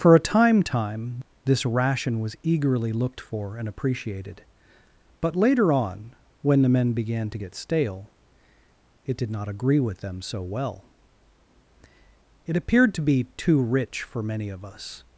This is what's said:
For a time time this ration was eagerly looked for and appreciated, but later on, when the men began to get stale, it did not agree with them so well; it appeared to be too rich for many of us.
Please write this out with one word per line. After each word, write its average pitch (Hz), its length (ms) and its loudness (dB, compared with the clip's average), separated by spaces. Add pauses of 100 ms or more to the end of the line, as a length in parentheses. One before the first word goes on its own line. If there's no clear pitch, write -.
For 165 140 10
a 165 140 4
time 226 340 4
time 113 580 -4 (240)
this 131 180 2
ration 123 580 0
was 110 200 -4
eagerly 135 500 0
looked 120 300 -4
for 104 340 -8
and 113 140 -6
appreciated, 101 720 -6 (800)
but 165 140 -2
later 220 360 4
on, 110 440 -2 (260)
when 139 220 4
the 131 60 4
men 123 240 2
began 113 360 -4
to 110 80 -10
get 101 180 -10
stale, 110 560 -4 (960)
it 127 120 -4
did 117 120 -6
not 104 200 -6
agree 127 320 0
with 110 180 -4
them 92 220 -8
so 98 200 -8
well; 95 440 -8 (1600)
it 165 80 -2
appeared 233 400 2
to 160 60 -2
be 139 240 2 (100)
too 160 240 2
rich 123 440 -2
for 113 200 -8
many 107 260 -4
of 95 140 -10
us. - 400 -16 (160)